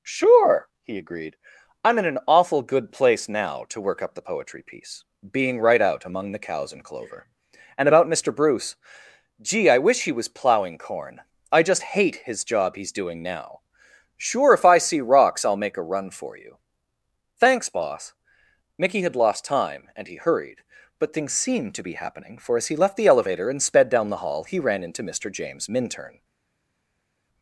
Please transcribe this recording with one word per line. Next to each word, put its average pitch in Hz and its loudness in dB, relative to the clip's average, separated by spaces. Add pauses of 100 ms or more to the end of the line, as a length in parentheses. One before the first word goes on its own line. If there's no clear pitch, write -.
"Sure!" 427 4 (140)
he 107 -10
agreed. 82 -10 (480)
"I'm 233 4
in 196 -2
an 143 -2 (100)
awful 160 4
good 123 -2
place 120 2
now 90 -6
to - -12
work 95 -4
up 92 -8
the 87 -14
poetry 73 -10
piece, - -20 (260)
being 131 -4
right 113 6
out 92 0
among 95 -8
the 104 -10
cows 71 -8
and 71 -20
clover. - -16 (500)
And 139 2
about 160 6
Mister 156 -2
Bruce, 143 0 (640)
gee! 180 2
I 123 6
wish 214 0
he 180 -4
was 117 -6
plowing 98 0
corn. 69 -12 (300)
I 160 4
just 170 0
hate - -2
his 110 -10
job 95 -2
he's 98 -14
doing 85 -8
now. 85 -12 (580)
Sure 269 2
if 185 4
I 175 8
see 160 -2
rocks 123 4
I'll 101 0
make 101 -6
a 90 -8
run 95 -6
for 57 -16
you. 50 -20 (800)
Thanks 254 2
Boss!" 76 -8 (640)
Mickey 190 -4
had 160 -4
lost 113 0
time, 87 -4
and 98 -14
he 87 -16
hurried, 104 -4 (380)
but - -6
things 151 -6
seemed 202 -4
to - -12
be 87 -10
happening, - -14
for 117 -2
as - -6
he 156 -6
left 190 0
the 220 2
elevator 98 4
and 139 -4
sped 135 4
down 110 2
the 95 -6
hall, 80 -6
he 190 -8
ran 104 -2
into 85 -12
Mister 101 -10
James 73 -12
Minturn. - -8 (1200)